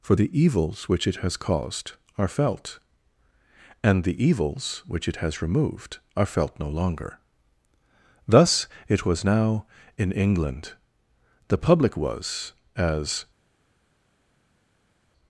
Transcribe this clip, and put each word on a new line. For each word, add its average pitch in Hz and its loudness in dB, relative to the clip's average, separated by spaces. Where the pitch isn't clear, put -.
For - 2
the 104 4
evils 135 0
which 90 0
it 95 -2
has - -4
caused - -4
are 98 0
felt; - -4
and 95 4
the 90 0
evils 123 0
which 87 -4
it 85 -6
has 80 -4
removed 98 -2
are 101 2
felt - -2
no 76 -6
longer. 80 -4
Thus 143 6
it 104 0
was 87 0
now 110 0
in 98 -2
England. 85 0
The 98 2
public 156 2
was, - -8
as 78 -2